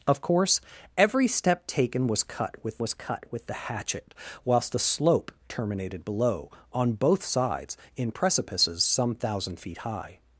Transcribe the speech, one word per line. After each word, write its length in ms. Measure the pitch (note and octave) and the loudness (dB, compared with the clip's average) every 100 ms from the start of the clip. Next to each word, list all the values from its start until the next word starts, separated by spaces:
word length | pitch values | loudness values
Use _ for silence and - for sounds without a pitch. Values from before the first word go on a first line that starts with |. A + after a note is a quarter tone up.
| - | 2
Of 140 | C#3 | 2
course, 400 | - F3 F#3+ - - - - - | 4 2 4 0 -2 -20 -6 2
every 300 | G#3+ C4 B3+ | 4 4 2
step 400 | - F#3 F3 - | 2 2 2 0
taken 400 | - B2 B2+ B2+ | 0 0 2 2
was 160 | G#2+ | 0
cut 400 | - - A2 - | -2 -4 -6 -4
with 160 | A2 - | -8 -4
was 160 | A2+ | -6
cut 380 | - - A#2+ - | -6 -6 -8 -6
with 160 | A#2 | -10
the 80 | - | -8
hatchet, 640 | A2 - A2 - - - - - - | -10 -6 -6 -4 -8 -10 -20 -18 -6
whilst 280 | B2+ A#2+ - | 2 2 2
the 80 | B2 | -2
slope 520 | - - D#3 C#3+ - _ _ | 0 2 4 4 0 _ _
terminated 560 | - G#2+ G2+ F#2+ F2+ | -6 -4 -4 -6 -6
below, 460 | - G#2 A#2+ F2+ - - _ | -6 0 0 0 -8 -20 _
on 200 | B2+ B2 | 0 0
both 300 | A2 C#3 F#3+ | 2 2 2
sides 540 | - B2+ B2+ C#2 C#2+ - - | 0 -2 0 -2 -8 -14 -14
in 160 | - A#2+ | -6 -6
precipices 720 | - F#3 - - F#2 E2+ E2 | 0 0 0 -2 -2 -2 0
some 300 | - - A#2+ | 0 0 0
thousand 440 | A2+ A2+ G2+ F#2+ F2 | -2 -2 -2 -4 -8
feet 200 | - F2 | -12 -8
high. 400 | A#2 G#2 - - _ | -8 -8 -10 -18 _